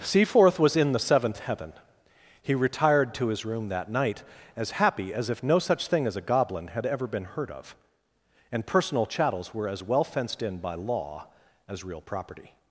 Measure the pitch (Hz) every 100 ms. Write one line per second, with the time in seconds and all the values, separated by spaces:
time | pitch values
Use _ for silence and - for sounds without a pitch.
0 | - 196 214 240 190 175 151 160 147 123
1 | - 143 117 107 - 107 80 - _ _
2 | _ _ - _ - 135 131 - 156 147
3 | 127 - 120 107 110 113 107 92 90 120
4 | 131 104 - - - - 110 - 202 -
5 | 95 113 113 117 127 175 - 175 - 170
6 | 123 95 87 127 123 90 87 113 120 135
7 | 127 104 90 - 117 67 - - _ _
8 | _ _ _ _ _ 120 - 185 - 131
9 | 107 - 147 92 90 113 104 98 95 131
10 | 160 143 117 - 110 90 90 85 104 113
11 | 73 76 - _ _ _ - 95 92 80
12 | - 98 90 - - _ _